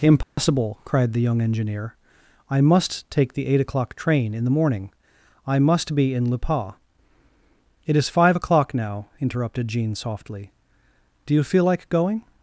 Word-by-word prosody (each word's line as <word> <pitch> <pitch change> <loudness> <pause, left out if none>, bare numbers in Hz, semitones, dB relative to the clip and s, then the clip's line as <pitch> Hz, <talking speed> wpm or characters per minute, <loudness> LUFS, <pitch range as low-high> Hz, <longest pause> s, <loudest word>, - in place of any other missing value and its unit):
"Impossible!" 140 -6 +2
cried 125 -5 0
the 120 - 0
young 120 -1 +1
engineer. 110 -1 -3 0.6
"I 135 - +1
must 165 +5 +3
take 135 -4 +1
the 140 - -4
eight 135 +1 +3
o'clock 130 -3 -4
train 135 -10 0
in 115 +2 -4
the 130 +3 +2
morning. 125 -12 0 0.6
I 135 0 0
must 160 +2 +2
be 135 -3 +1
in 120 0 0
Le 125 - -2
Pas" 125 -8 -3 1.1
"It 155 -2 0
is 150 -3 +3
five 175 +1 +5
o'clock 165 -5 +2
now," 105 -4 -5
interrupted 125 -2 -4
Jean 110 -2 -3
softly. 100 -3 -10 0.7
"Do 145 - 0
you 150 - +4
feel 180 +5 +2
like 180 -1 0
going?" 185 +6 0
130 Hz, 165 wpm, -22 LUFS, 115-155 Hz, 1.1 s, five